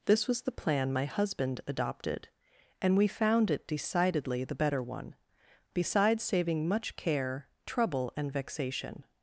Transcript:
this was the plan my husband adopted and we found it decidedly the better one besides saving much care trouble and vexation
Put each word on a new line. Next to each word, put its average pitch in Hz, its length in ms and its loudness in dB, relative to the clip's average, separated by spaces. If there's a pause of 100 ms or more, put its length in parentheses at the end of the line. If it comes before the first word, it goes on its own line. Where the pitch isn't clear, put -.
this 220 220 4
was 240 140 0
the - 100 -4
plan 135 400 0
my 135 140 0
husband 143 600 -2
adopted - 640 -4 (520)
and 190 160 4
we 208 100 4
found 220 440 2
it - 160 -2
decidedly 151 760 0
the 131 120 -4
better 143 260 0
one 120 340 -8 (580)
besides 208 500 2
saving 165 440 2
much 208 280 -2
care 135 540 -2 (160)
trouble 143 500 0
and 143 160 -2
vexation - 720 -6 (200)